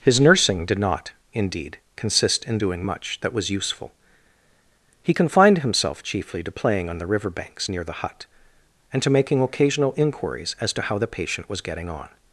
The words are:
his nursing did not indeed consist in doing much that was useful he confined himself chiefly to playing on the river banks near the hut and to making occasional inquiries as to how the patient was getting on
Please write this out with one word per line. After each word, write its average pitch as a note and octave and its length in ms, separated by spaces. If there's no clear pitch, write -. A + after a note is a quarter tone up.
his B2 180
nursing C#3 460
did G2 140
not G2 320
indeed F#2 460
consist - 500
in A2+ 120
doing F#2+ 320
much - 380
that - 100
was G2 180
useful - 440
he E3+ 120
confined F#3+ 440
himself G#2+ 440
chiefly F2+ 400
to E2+ 100
playing F#2+ 380
on E2+ 80
the E2+ 80
river G2+ 240
banks - 400
near F2 160
the E2 80
hut - 340
and C3+ 120
to C#3 60
making C#3 300
occasional C#3 560
inquiries F2 640
as A2 140
to - 80
how G#2 160
the A2 80
patient - 420
was G2 140
getting E2+ 280
on D2 180